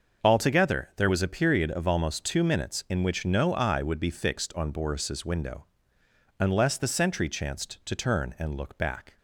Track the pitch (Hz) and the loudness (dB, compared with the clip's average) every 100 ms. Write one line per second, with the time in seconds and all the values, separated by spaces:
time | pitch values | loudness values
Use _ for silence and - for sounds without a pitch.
0 | _ _ 107 113 139 151 190 71 - - | _ _ 4 6 4 4 2 0 -4 2
1 | 98 87 92 - 165 120 78 80 85 85 | 2 4 0 0 2 2 2 0 0 2
2 | 80 - - 170 170 120 62 - - 90 | 0 -2 -2 2 2 2 -2 -8 -4 0
3 | 92 - 90 98 165 - 120 71 71 80 | 0 0 0 2 2 0 0 0 -2 -2
4 | 87 - - - - 85 78 73 78 71 | -2 -2 -4 -4 -6 -4 -4 -2 -4 -4
5 | - 76 - 85 67 62 - _ _ _ | -6 -6 -4 -4 -4 -10 -16 _ _ _
6 | _ _ _ _ 95 95 131 - 135 - | _ _ _ _ 0 4 2 0 -4 0
7 | 175 - 80 - 71 69 - - - - | 0 0 -4 -2 -6 -6 -10 -12 -8 -4
8 | 127 98 65 - 80 69 67 - 80 64 | 0 0 -2 -6 -6 -4 -8 -4 -4 -4
9 | - _ | -14 _